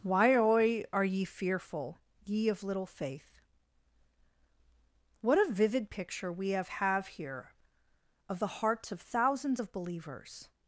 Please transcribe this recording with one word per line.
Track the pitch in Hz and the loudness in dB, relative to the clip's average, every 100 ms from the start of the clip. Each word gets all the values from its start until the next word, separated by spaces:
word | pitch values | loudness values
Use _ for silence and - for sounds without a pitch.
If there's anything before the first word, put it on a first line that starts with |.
Why | 190 185 233 | 2 4 6
are | 262 220 226 226 226 - 196 | 6 6 6 4 0 -2 0
ye | 196 190 | 2 0
fearful, | 190 - 185 185 - 160 131 160 _ _ | -4 -2 -2 -2 -4 -8 -8 -10 _ _
ye | - 214 220 | -6 0 0
of | 196 | -2
little | 196 190 190 | -4 -6 -6
faith" | - 143 135 - _ _ _ _ _ _ _ _ _ _ _ _ _ _ _ _ _ _ _ | -6 -8 -8 -16 _ _ _ _ _ _ _ _ _ _ _ _ _ _ _ _ _ _ _
What | 220 330 | 4 4
a | 392 | 4
vivid | 190 214 247 214 | 2 2 2 -4
picture | - 180 - 185 | -10 -8 -6 -6
we | 175 196 | -4 -2
have | 190 180 | -2 -4
have | - 196 190 | -2 0 0
here | 190 - 147 131 - _ _ _ _ _ _ _ - | -2 -10 -10 -10 -14 _ _ _ _ _ _ _ -10
of | 180 | -4
the | 202 - | -4 0
hearts | 220 226 - | -2 -2 -6
of | 180 | -12
thousands | - 233 254 269 285 254 | -4 2 2 2 -2 -2
of | 214 | -2
believers | 190 175 170 156 123 - - - _ | -6 -6 -8 -10 -14 -14 -18 -20 _